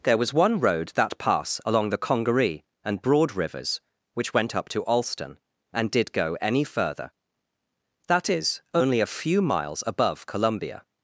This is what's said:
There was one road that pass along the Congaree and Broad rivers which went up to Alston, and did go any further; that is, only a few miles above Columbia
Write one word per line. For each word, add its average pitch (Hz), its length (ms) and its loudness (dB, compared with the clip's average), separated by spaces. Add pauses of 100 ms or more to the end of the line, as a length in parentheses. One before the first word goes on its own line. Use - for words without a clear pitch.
There 120 140 4
was 117 160 0
one 190 260 4
road 85 360 2
that - 220 2
pass - 480 -2
along 110 240 2
the 101 80 -2
Congaree 117 640 0 (200)
and 104 180 -4
Broad 143 320 4
rivers 78 480 -4 (320)
which - 200 -6
went 113 220 0
up 92 120 -2
to 107 160 -4
Alston, 110 540 -2 (340)
and 110 180 -2
did 117 220 2
go 82 280 0
any 120 240 0
further; 76 480 -4 (960)
that 175 200 0
is, - 340 -2 (120)
only 131 260 4
a 104 60 2
few 175 340 0
miles 80 460 -2
above 104 400 -2
Columbia 101 580 -2 (200)